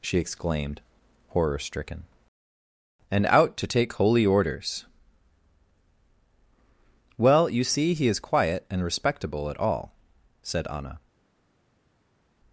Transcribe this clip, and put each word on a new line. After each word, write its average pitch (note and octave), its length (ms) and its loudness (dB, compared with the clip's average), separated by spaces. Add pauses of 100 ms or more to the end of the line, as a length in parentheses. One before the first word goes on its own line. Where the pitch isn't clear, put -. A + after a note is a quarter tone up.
she - 160 -2
exclaimed, D#2 640 -4 (480)
horror D2+ 300 0
stricken. D#2 460 -10 (1040)
"And G2+ 160 0
out D3+ 320 4
to - 100 -6
take A#2+ 260 0
holy A2+ 320 4
orders!" F#2+ 600 0 (2250)
"Well, C#3+ 320 6
you A#2+ 140 0
see D#3 300 0
he D3+ 140 0
is G#2 120 2
quiet F#2 500 0
and F#2 140 -2
respectable D#2 680 -4
at D2 80 -10
all," F2+ 360 -4 (480)
said D#2+ 260 -6
Anna. C#2 340 -12 (1500)